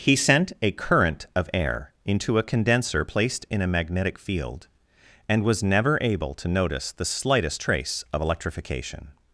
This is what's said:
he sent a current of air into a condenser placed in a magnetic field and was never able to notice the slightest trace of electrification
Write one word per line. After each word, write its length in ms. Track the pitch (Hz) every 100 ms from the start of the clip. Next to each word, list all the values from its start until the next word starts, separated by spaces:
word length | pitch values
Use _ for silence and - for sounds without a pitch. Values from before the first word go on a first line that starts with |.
he 140 | -
sent 360 | 135 - 139 185 -
a 80 | 107
current 560 | - - 165 87 76 -
of 120 | 92 85
air 400 | 92 73 58 - _
into 340 | - 101 - 110
a 40 |
condenser 600 | 110 117 110 120 117 76
placed 440 | 73 - 120 - -
in 100 | 104
a 60 | 92
magnetic 500 | 87 82 90 95 -
field 520 | - 92 64 64 - _ _ _ _ _ -
and 140 | 110
was 180 | 104 107
never 380 | 98 98 123 156
able 340 | 120 95 76
to 120 | 65 87
notice 460 | 92 87 69 -
the 120 | -
slightest 560 | 90 - 131 135 80 -
trace 460 | - 82 67 - -
of 80 | 76
electrification 960 | 78 85 85 - - 65 - - 73 - _